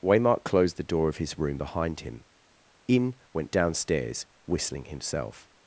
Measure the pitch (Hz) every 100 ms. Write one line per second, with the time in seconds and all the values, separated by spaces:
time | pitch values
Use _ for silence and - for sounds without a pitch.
0 | 92 107 120 120 - 95 90 - 76 82
1 | 80 - 78 - 73 69 71 85 82 78
2 | - 58 - _ _ _ _ _ - 127
3 | 127 127 _ 80 76 95 85 80 - 78
4 | 58 60 - _ - 85 - 69 65 71
5 | - 76 55 - - _